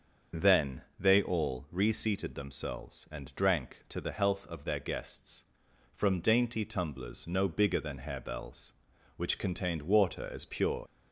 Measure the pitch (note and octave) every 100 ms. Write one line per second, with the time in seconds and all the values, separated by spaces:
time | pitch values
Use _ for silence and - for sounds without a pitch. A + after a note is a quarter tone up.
0 | _ _ _ E2 F#2+ F2+ C#2+ C2+ - -
1 | F#2 G2 - F2 D2 B1+ C2 F2 G#2+ G#2+
2 | A2+ G2+ D#2 C2 C#2 - C#2+ A#1 A1 -
3 | - D2 C#2+ - F#2+ E2+ C2 - _ F#2
4 | D2+ D2 G2+ F#2+ - E2 D#2 D2 D2+ C#2
5 | - - - - _ _ _ _ _ -
6 | G2+ F#2 A2 A#2 A#2+ A2 G#2+ G2+ E2 C2
7 | A#1+ A#1 - F#2 G2 E2+ G#2 E2 D2 C2+
8 | C#2+ C2+ A#1 A#1+ A#1 - - _ _ _
9 | _ - F2 - G2 E2 F#2 E2 D2+ G#2
10 | F#2+ - G#1+ B1+ - - F#2 C2+ - _
11 | _